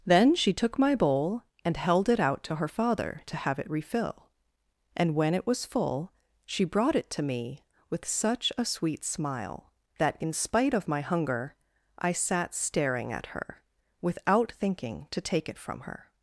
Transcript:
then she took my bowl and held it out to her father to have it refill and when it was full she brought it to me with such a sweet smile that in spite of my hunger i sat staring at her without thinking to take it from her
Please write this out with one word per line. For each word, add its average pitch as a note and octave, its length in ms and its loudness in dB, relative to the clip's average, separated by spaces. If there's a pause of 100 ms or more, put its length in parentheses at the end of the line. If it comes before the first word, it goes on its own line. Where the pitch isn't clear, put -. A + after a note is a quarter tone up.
then G#3+ 300 8
she G3+ 180 2
took - 260 0
my C#4 160 4
bowl D#3+ 480 2 (200)
and E3 140 0
held F3+ 320 4
it A3 100 4
out C#3 240 2
to D#3+ 120 -4
her D#3 120 -2
father A3 600 -2
to - 120 -8
have C#3 220 -2
it - 100 -6
refill D#3 600 -4 (680)
and E3 200 2
when D#3 180 4
it F#3 120 -2
was B3 200 0
full D#3 460 -2 (340)
she - 180 -2
brought G#3 320 0
it - 160 -2
to - 100 -4
me B2+ 420 -4 (260)
with - 180 -6
such - 500 -2
a A#3+ 80 -2
sweet - 380 -4
smile C3 680 -6 (260)
that D3 220 2
in D#3+ 120 -2
spite C4 420 2
of G3+ 140 0
my D3 120 0
hunger C#3+ 540 -2 (440)
i F3 140 0
sat - 420 -2
staring B2+ 580 -2
at - 140 -6
her - 360 -10 (400)
without F#3+ 500 2
thinking F3+ 580 -4
to - 100 -4
take E3 280 -2
it - 100 -12
from - 220 -10
her - 320 -14 (140)